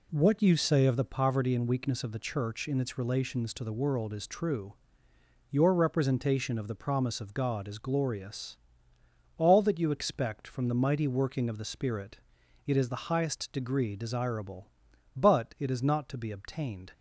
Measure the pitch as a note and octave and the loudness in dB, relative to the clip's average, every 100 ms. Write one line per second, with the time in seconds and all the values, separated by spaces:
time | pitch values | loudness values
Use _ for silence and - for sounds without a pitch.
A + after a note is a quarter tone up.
0 | _ D3+ F3 G#3+ G3+ E3 - C#3+ C3+ A#2+ | _ 2 4 6 4 4 4 4 6 4
1 | C3 - C3+ C3+ B2+ B2 A#2+ B2+ C#3 B2 | -2 0 0 2 0 0 0 0 0 -2
2 | A#2 A2 - D3+ A#2 A2 - C3+ B2 - | -4 -8 -6 -4 -4 -6 -4 -2 -2 -4
3 | A#2+ C3 B2+ B2 A#2 - A2 A2 C#3+ C3 | -2 0 -2 -4 -4 -6 -6 -2 -2 0
4 | A2 G#2 - - E3 B2+ G2 - _ _ | -2 -6 -10 -6 -2 -2 -6 -16 _ _
5 | _ _ _ _ _ C#3 E3+ F3+ D#3+ E3+ | _ _ _ _ _ 4 6 6 4 4
6 | C3+ B2+ C#3+ C3+ - A2+ G#2 G#2+ - C#3 | 2 2 2 0 0 -4 -4 -6 -2 0
7 | B2+ - G2+ A#2+ B2+ A2 G2 G#2 C3 C#3 | 0 -4 -6 -4 -2 -2 -6 -8 -2 0
8 | C3+ G#2 F#2+ - - - _ _ _ _ | 0 -4 -8 -14 -16 -18 _ _ _ _
9 | _ _ _ - E3 G3 G#3 E3 D#3+ C#3+ | _ _ _ 2 6 6 6 0 0 -2
10 | - - A#2+ G#2+ - - B2 A#2+ C3 D3 | -6 -4 -4 -4 -12 -4 0 2 2 2
11 | D3 B2 C3+ - A#2+ G#2+ A2 - C3+ G#2+ | 0 0 0 0 -4 -4 -10 -6 -4 -4
12 | G2 - _ _ _ _ - C#3 B2 B2 | -8 -16 _ _ _ _ -2 0 0 -6
13 | - E3 D#3+ - - C#3 B2 C3+ A2+ G2+ | -4 -2 -2 -6 -8 -6 -2 -2 -2 -4
14 | A2+ A#2+ B2 A2+ G2 F#2 - _ _ _ | -4 -2 -2 -4 -6 -12 -16 _ _ _
15 | _ C3 G3+ C#3+ A2+ - C3+ B2+ C3+ D3+ | _ 2 4 4 0 -6 -4 0 0 0
16 | C#3 B2+ A2 G2+ - - C#3 F#2+ F#2 - | -4 -8 -8 -8 -10 -8 -8 -8 -14 -18